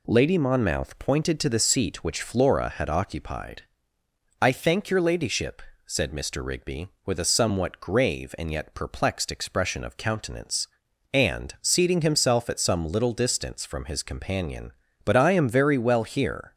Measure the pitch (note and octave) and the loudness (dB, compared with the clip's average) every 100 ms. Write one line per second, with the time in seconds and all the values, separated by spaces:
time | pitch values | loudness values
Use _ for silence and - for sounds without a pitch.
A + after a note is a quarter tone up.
0 | - A2 D3 F#3 C3 C3 G2+ C#2 C2+ - | 4 4 6 4 2 2 2 0 -4 -6
1 | - D3 D#3+ D#3 - A2+ - C3+ G2+ - | 0 0 0 0 0 0 2 2 0 -4
2 | E2 - - A#2 C3+ D#2+ A#1+ - D2 D#2 | -6 -6 -4 2 4 4 0 -4 -2 0
3 | G2+ C#2 - B1 G#1+ - - _ _ _ | -2 -8 -8 -10 -10 -14 -20 _ _ _
4 | _ _ _ _ B2+ C3 - F3+ - F#3 | _ _ _ _ 2 4 0 0 2 2
5 | E3+ F3 B2+ - C#2 - - - - - | 2 2 -2 -2 -4 -8 -20 -20 -8 -4
6 | C#2 C#2+ C#2 D2 C2 B1+ - C2+ F2+ _ | -2 -4 -6 -6 -6 -6 -8 -10 -10 _
7 | - F2 E2+ - A2+ G2 F2 - - B2 | -6 -2 0 2 2 2 -2 -6 -2 2
8 | B2 C2+ C2 - D#2+ D#2 - - - - | 2 -2 -8 -8 -4 -4 -6 -10 -10 -2
9 | C3 - - D#2 - G2+ F#2 - A#1+ - | -2 -2 -8 -6 -4 -2 -2 -4 -8 -6
10 | A2 G#2+ - A#1 - - - _ _ _ | -4 -4 -6 -12 -6 -6 -6 _ _ _
11 | _ C3+ A2 A#1 C2 - - - F3 F3+ | _ 2 2 0 -8 -6 0 2 4 2
12 | D#3 D3+ C3+ A#2+ - - - F2+ D#2+ G2+ | 2 2 4 2 0 -2 0 0 0 0
13 | B2 A2 B2 - C2 - - C#2 - C#2+ | 0 0 -2 -2 -6 -10 -8 -8 -6 -8
14 | - C2 - F#2+ E2 B1 A1+ - _ _ | -6 -10 -4 -4 -4 -8 -12 -18 _ _
15 | - A2+ D3+ F#3+ C3 A#2 C#3+ C#3 A#2 A#2+ | 2 6 6 4 4 4 4 4 4 2
16 | A2 - G#2 G#1 - | 0 -2 -2 -2 -12